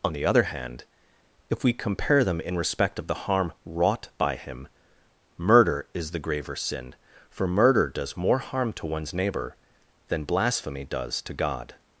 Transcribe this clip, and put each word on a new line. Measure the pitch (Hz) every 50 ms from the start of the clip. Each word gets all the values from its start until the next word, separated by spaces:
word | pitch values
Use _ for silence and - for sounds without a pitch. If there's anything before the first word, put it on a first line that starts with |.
| -
On | 92 80
the | 73 73
other | 87 113 127 104
hand, | - 78 69 64 62 62 64 - _ _ _ _ _ _ _ _ _ _ _ _ _
if | 113 - -
we | 123 120
compare | - - 101 98 - - - 143 143 123
them | 95 85 82
in | 67 85 90
respect | 87 85 - - - 101 95 -
of | - 82
the | 82 80
harm | - - - 98 95 92 85 - _ _
wrought | 87 82 85 85 98 113 - - - _
by | _ 73 71 69
him, | 65 - - 65 64 67 - _ _ _ _ _ _ _ _ _ _ _ _ _
murder | - 85 95 113 120 110 85 71 71 71 _ _
is | 87 80 78
the | 87 82
graver | 71 80 76 76 71 - 71
sin, | - - - - 67 62 64 - _ _ _ - - - _
for | _ - 98
murder | 90 90 98 113 131 131 113 82 67
does | - 73 71 69 -
more | 87 87 95 123 131
harm | - - - 131 123 117 101
to | - -
one's | 78 78 78 78 73 -
neighbor, | 87 95 101 - 69 62 64 - _ _ _ _ _ _ _ _ _ _
than | _ 87 80 76
blasphemy | 73 87 92 104 123 123 - - 78 71 69 69
does | 67 - 65 62 62 - -
to | - - 76
God. | - 80 76 67 60 60 - - _ _ _ _ _